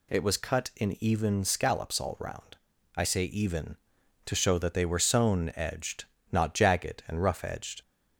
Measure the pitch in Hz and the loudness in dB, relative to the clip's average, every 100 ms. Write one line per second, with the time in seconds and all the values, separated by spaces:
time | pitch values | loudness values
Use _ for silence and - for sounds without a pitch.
0 | _ 98 98 - - 131 - - 104 - | _ 0 0 -2 0 -2 -2 -4 -4 0
1 | 110 110 107 101 95 - 131 110 - - | 0 2 2 0 0 0 0 0 -4 -6
2 | - - - - - - _ _ _ - | -6 -8 -10 -10 -18 -20 _ _ _ -4
3 | 87 98 92 104 104 82 76 78 _ _ | -2 0 -2 0 0 -2 -4 -12 _ _
4 | _ _ - 98 101 90 85 90 87 85 | _ _ -6 0 2 2 2 0 0 2
5 | - 123 117 92 82 - 80 82 - - | 2 4 4 2 0 -2 -6 -6 -10 -12
6 | - _ _ 92 78 - 101 90 - - | -16 _ _ 2 2 4 4 4 -2 -12
7 | - 82 95 87 90 82 - - _ _ | -8 0 0 0 -6 -8 -10 -12 _ _
8 | _ | _